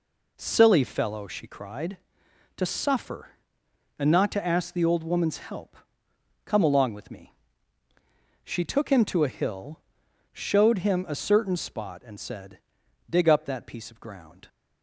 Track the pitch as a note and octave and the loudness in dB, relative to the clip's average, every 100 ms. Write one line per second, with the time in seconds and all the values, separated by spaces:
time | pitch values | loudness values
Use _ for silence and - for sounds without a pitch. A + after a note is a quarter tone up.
0 | _ _ _ _ - - A3+ F3 B2+ - | _ _ _ _ -4 6 6 6 2 -2
1 | A2+ G#2+ G2+ - A2+ - G2+ A2+ E3+ F#3+ | -4 -4 -10 -12 -14 -14 -12 -8 -8 -10
2 | _ _ _ _ _ - F3 - - C4+ | _ _ _ _ _ -6 -4 -2 -2 -2
3 | - D2+ - _ _ _ _ _ _ - | -4 -14 -16 _ _ _ _ _ _ -2
4 | D3 E3+ G3+ G#3 E3+ F3 - F3 E3 E3+ | 4 4 4 0 0 -2 -2 -2 0 0
5 | E3 F3 E3 - - E3+ E2 - _ _ | 0 0 0 -4 -10 -12 -12 -20 _ _
6 | _ _ _ _ - G#3 E3 C#3 B2+ G#2 | _ _ _ _ -2 2 4 4 2 -2
7 | - G2+ - _ _ _ _ _ _ _ | -12 -16 -16 _ _ _ _ _ _ _
8 | _ _ _ _ - - E3+ C#4 - C4 | _ _ _ _ -8 -4 0 -2 2 2
9 | G#3 F3 C#3+ - C3 F#2+ A#2 D#3 _ _ | 2 2 0 0 -4 -4 -12 -16 _ _
10 | _ _ _ - - G3+ A3 G#3 F#3+ F#3 | _ _ _ -12 0 4 4 4 0 0
11 | F#3 C#3+ - G#3 F#3+ F3+ - A#2+ G2+ F2+ | -2 -8 2 2 2 -4 -4 -10 -10 -12
12 | A#2+ G#2 - G#2 G2 - _ _ _ _ | -14 -14 -10 -10 -10 -20 _ _ _ _
13 | - E3+ E3 D3+ - C3 - A#2+ - A2+ | -2 2 4 4 2 -8 -8 -12 -12 -16
14 | A2+ F#2+ D#2+ F#2 - _ _ _ | -14 -14 -18 -20 -20 _ _ _